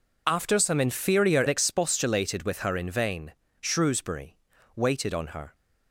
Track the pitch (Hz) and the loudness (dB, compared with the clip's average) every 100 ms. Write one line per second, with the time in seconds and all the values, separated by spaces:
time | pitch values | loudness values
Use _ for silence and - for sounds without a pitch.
0 | _ _ - 165 - 208 - 151 127 - | _ _ -2 0 2 2 2 2 2 0
1 | - 190 202 147 123 143 - - 170 - | 0 4 4 4 4 2 0 0 -2 0
2 | 127 107 98 98 87 92 104 92 90 92 | 0 0 0 -4 -4 -2 -2 -2 -2 -2
3 | 113 87 76 - _ _ - - 160 127 | -2 -4 -10 -18 _ _ -4 0 2 0
4 | - 78 69 _ _ _ _ - 123 135 | -4 -8 -8 _ _ _ _ -2 -2 0
5 | 104 87 80 80 71 _ _ _ _ | -2 -4 -6 -10 -14 _ _ _ _